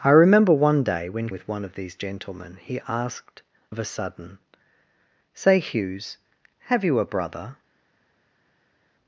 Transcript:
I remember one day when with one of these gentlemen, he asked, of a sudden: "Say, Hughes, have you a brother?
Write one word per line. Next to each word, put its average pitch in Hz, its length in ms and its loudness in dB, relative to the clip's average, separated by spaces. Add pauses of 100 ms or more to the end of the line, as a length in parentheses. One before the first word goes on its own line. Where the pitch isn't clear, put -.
I 139 60 4
remember 185 420 8
one 147 300 4
day 87 280 -2
when 113 220 -6
with 92 180 -10
one 104 160 -6
of 92 80 -12
these 92 240 -12
gentlemen, 95 640 -12
he 123 260 -10
asked, 120 540 -8 (300)
of 107 80 -10
a 110 60 -6
sudden: 90 520 -10 (960)
"Say, 190 260 2
Hughes, 98 600 -6 (480)
have 226 180 -2
you 143 140 2
a 101 80 0
brother? 92 500 -8 (1500)